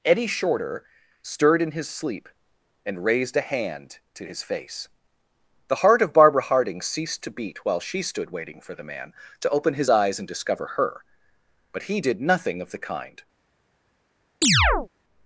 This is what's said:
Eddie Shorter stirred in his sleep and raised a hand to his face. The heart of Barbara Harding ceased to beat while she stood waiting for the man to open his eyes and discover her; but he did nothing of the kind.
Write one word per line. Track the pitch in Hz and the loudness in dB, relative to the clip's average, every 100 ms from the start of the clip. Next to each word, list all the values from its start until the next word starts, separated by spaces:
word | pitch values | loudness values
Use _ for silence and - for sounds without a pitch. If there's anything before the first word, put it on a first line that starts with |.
Eddie | 156 185 226 | 2 2 2
Shorter | - 180 120 73 - _ _ _ _ | -4 -2 -2 -4 -8 _ _ _ _
stirred | - - 151 165 | -18 2 4 4
in | 165 | 0
his | 160 143 | -4 -10
sleep | - 151 98 - _ _ _ _ _ | -6 -6 -6 -12 _ _ _ _ _
and | 101 92 | -10 -4
raised | 98 123 127 147 | 0 0 0 -2
a | |
hand | - 135 101 71 71 - _ | -2 -4 -4 -8 -14 -20 _
to | - | -16
his | 90 90 | -12 -12
face. | - 92 - - - _ _ _ _ _ _ _ _ | -6 -6 -6 -16 -16 _ _ _ _ _ _ _ _
The | 131 | 2
heart | 196 233 | 4 6
of | 185 | 6
Barbara | 160 151 139 | 10 8 8
Harding | - 131 117 87 | 2 0 2 -4
ceased | - - 160 - | -8 -6 -6 -8
to | - | -10
beat | 113 104 - | -8 -10 -6
while | 107 87 | -4 -2
she | - 190 | -4 -6
stood | 175 - 82 | -4 -6 -6
waiting | 85 82 76 | -8 -10 -14
for | - | -16
the | 80 | -14
man | 76 71 64 - - - | -12 -12 -14 -16 -20 -6
to | - | -2
open | 147 160 | 0 0
his | 139 127 | 0 4
eyes | 110 101 98 | 4 4 -2
and | 90 | -8
discover | 87 - 98 73 - | -8 -4 -4 -4 -2
her; | - - _ _ _ _ _ _ _ | -2 -4 _ _ _ _ _ _ _
but | 95 | -12
he | - 208 | -4 -2
did | 131 101 | 0 0
nothing | 147 185 - 85 | 2 2 0 -6
of | 90 | -10
the | - | -10
kind. | - 80 65 - - _ _ _ _ _ _ _ _ _ _ _ 262 156 - 403 254 _ _ _ | -8 -8 -10 -18 -20 _ _ _ _ _ _ _ _ _ _ _ 2 4 2 0 -4 _ _ _